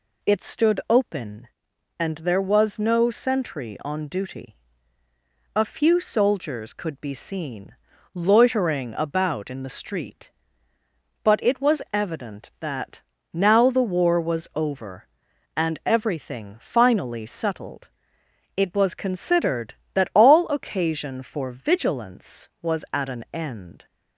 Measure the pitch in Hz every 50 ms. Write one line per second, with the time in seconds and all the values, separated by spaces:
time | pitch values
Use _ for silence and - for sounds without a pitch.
0 | _ _ _ _ _ - 208 196 - - - - 233 220 208 185 - - 233 254
1 | 254 _ - 135 117 104 104 107 117 _ _ _ _ _ _ _ _ _ _ -
2 | 170 160 156 151 160 175 180 190 196 185 208 208 220 214 - - 208 220 233 233
3 | 233 240 220 - - 262 262 269 247 - - 151 123 110 104 - - 143 151 156
4 | 156 143 170 185 196 - - 107 98 - _ _ _ _ _ _ _ _ _ _
5 | _ _ _ _ _ _ _ _ _ _ _ 208 220 - - - 294 320 339 349
6 | 339 - - 233 202 202 208 185 - 165 131 117 110 - - - - 120 127 _
7 | - 143 139 - - - 196 190 170 139 117 101 95 - - _ _ _ _ _
8 | _ _ _ 180 170 180 202 220 240 240 - 220 185 165 151 139 127 120 107 -
9 | 156 147 - 185 190 175 143 110 101 - 131 135 131 131 - - - - 208 185
10 | 135 - _ _ - - _ _ _ _ _ _ _ _ _ _ _ _ _ _
11 | _ _ _ _ _ 220 214 214 - 226 277 - 269 285 311 294 - _ - 208
12 | 208 180 165 135 127 113 104 104 - - _ _ 165 151 139 131 - _ - -
13 | _ _ _ _ _ _ - 165 190 208 214 226 240 262 240 254 247 214 175 180
14 | 175 175 170 175 165 165 165 165 160 - _ 156 160 151 143 - 113 101 92 95
15 | _ _ _ _ _ _ _ _ _ _ _ 156 165 160 165 - _ - 220 226
16 | - 226 175 156 - - 139 117 107 101 101 117 - - - 233 240 254 240 190
17 | 139 123 120 117 110 110 - - - 208 185 - - 101 - - - _ _ _
18 | _ _ _ _ _ _ _ _ _ _ _ - 196 180 - 202 196 180 - -
19 | - 190 185 - - - 349 349 262 185 135 120 113 - - _ _ _ _ 190
20 | 185 - _ 202 226 269 294 339 339 - 285 285 - - - 196 175 165 156 -
21 | - 139 131 127 131 - - 147 135 127 120 131 _ 277 359 359 - 208 151 127
22 | 107 95 92 - - - - - - _ _ _ - 165 160 160 160 _ - 143
23 | 139 135 127 120 - _ - 160 165 147 120 104 90 85 - - - _ _ _
24 | _ _ _